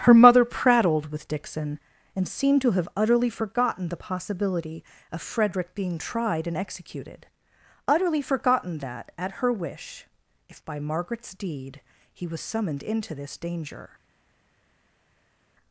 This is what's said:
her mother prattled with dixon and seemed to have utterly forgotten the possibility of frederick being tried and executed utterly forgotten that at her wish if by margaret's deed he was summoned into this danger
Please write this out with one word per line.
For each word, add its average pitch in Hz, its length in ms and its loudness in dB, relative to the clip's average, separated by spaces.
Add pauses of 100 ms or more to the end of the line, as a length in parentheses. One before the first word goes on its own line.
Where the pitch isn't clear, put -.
her 240 120 10
mother 240 320 10
prattled 190 680 2
with 151 160 -8
dixon 147 520 -6 (360)
and 185 120 -2
seemed 277 360 2
to 254 80 4
have 175 240 0
utterly 233 340 2
forgotten 220 580 -2
the 160 100 -6
possibility 180 880 -4 (300)
of 165 80 -8
frederick 190 540 -2
being 180 240 -4
tried 180 480 -4
and 165 100 -4
executed - 680 -10 (640)
utterly 311 320 2
forgotten 247 580 0
that 123 380 -10
at 185 140 -6
her 247 200 0
wish - 540 -8 (440)
if - 160 -20
by 151 120 -8
margaret's 156 560 -6
deed 139 480 -8 (320)
he 175 140 -8
was 160 140 -8
summoned 175 420 -4
into 208 320 -4
this 139 220 -12
danger 165 520 -8 (1800)